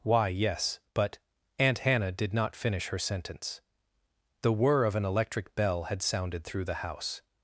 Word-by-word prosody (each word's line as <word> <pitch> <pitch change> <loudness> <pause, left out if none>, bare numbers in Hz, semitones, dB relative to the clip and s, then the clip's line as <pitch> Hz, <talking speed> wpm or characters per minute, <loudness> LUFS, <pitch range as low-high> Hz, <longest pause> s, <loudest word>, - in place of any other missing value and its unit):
"Why, 110 -2 +4
yes; 95 -1 0
but" - - 0 0.4
Aunt 135 -3 +5
Hannah 125 -8 +3
did 100 +1 -3
not 110 -1 0
finish 100 -7 -1
her 95 - -3
sentence. 95 -1 -4 0.8
The 115 - +4
whir 130 +3 +5
of 105 0 +1
an 105 - +1
electric 110 0 -1
bell 90 -5 +1
had 100 0 -5
sounded 90 -3 0
through 95 +1 -4
the - - -3
house. - - -5
105 Hz, 170 wpm, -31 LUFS, 95-115 Hz, 0.8 s, Aunt